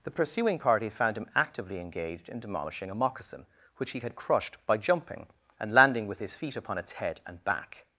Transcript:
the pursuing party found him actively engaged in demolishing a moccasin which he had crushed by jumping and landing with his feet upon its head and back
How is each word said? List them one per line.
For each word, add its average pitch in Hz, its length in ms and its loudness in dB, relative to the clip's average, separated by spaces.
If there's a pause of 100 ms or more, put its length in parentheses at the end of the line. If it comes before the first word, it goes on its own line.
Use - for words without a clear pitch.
the 147 80 -6
pursuing 190 460 0
party 110 320 4
found 110 260 0
him 110 200 -6
actively 98 440 0
engaged 85 500 -8
in 120 100 -10
demolishing 92 500 -8
a 98 60 -8
moccasin 110 500 -4 (320)
which - 140 -6
he - 80 -8
had 120 160 -8
crushed - 500 0
by 107 120 4
jumping - 500 0 (320)
and 110 160 -6
landing 127 320 8
with 101 100 -6
his 98 180 -8
feet 147 220 -8
upon 104 220 -6
its - 160 -8
head 85 320 -4
and 90 180 -14
back - 420 -4 (120)